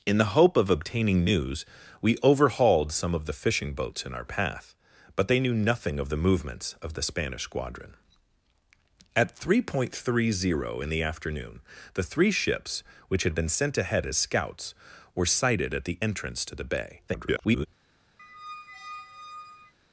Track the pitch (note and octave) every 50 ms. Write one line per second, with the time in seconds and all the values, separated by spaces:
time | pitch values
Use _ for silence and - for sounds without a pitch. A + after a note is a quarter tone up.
0 | _ G2+ G2+ G#2+ A2 G2+ G2 C#3+ F3 F3+ - B2 G2+ G2 F2+ D2+ - - - A#2
1 | A2 G#2 F#2+ F2+ E2+ - G2+ D#2+ C2+ C2 C#2 D#2 - - - - - - - -
2 | - G#2+ A#2 - - C3+ D3 C3+ D3 C3+ - - B2+ A2+ F#2 D#2 D2+ D2+ - -
3 | - F2 E2+ D#2+ D#2 D#2 D#2 - - A2+ - - - D2 C#2 C2+ B1+ A1+ - -
4 | - C2 B1+ B1 A#1 - - - G2 C#2 G1+ - - - - _ _ _ _ -
5 | - - - - G2 - B2+ B2+ C3 B2+ A#2+ A2 G#2 A2 A#2+ A#2 - F2 D2 C#2+
6 | C#2 C#2 D2+ D2+ E2 F#2 F#2+ F2 - C2+ A1+ - - - - _ - - D2+ -
7 | - - - F2 D#2 C#2 B1 A#1 - - - B1+ C2 B1+ B1+ - - - - _
8 | _ _ _ _ _ _ _ _ _ _ _ _ _ _ _ _ _ _ _ _
9 | - _ _ A#2+ A2 F2+ - - - D#3 G3+ B3 - - - C#3 B2 - - -
10 | - C3 A#2+ A#2+ A2+ A2+ G#2 F2+ F#2 F#2 E2 C#2+ B1+ A1+ A1+ B1 C#2+ D#2 D#2+ D#2+
11 | D#2+ D#2 D#2 - - D#2+ D2+ C#2+ B1 A1+ A1+ A#1+ - - - - - - _ -
12 | F2+ - - D3 F#3 A3 F#3+ - - - B1+ - - - - - - - - -
13 | - _ F#2+ F#2 - F2+ D#2 E2 E2 E2 - - C#3+ D3 C3+ A#2 F#2 - A2 F2+
14 | - C2+ - - - - - G#2+ D2+ G1+ - - - - - _ - - - -
15 | - _ _ F2 F2+ E2+ - - C3+ B2+ A#2 F2 C#2 C2 D2 C#2 - F2 D#2+ -
16 | A2 A2 G2 - - C2+ A#1+ - - - - - B1+ B1+ - C2 G#1 G1+ - -
17 | _ _ - - - - B1+ - - G#2+ A#2 B2+ B2 _ _ _ _ _ _ _
18 | _ _ _ _ - D#5+ C6+ C6+ C6+ C6+ C6+ C6+ C6+ C6+ C6+ C6+ C6+ C6+ C6+ C6+
19 | C6+ C6+ C6+ C6+ C6+ C6+ C6+ C6+ C6+ C6+ C6+ C6+ C6+ _ _ _ _ _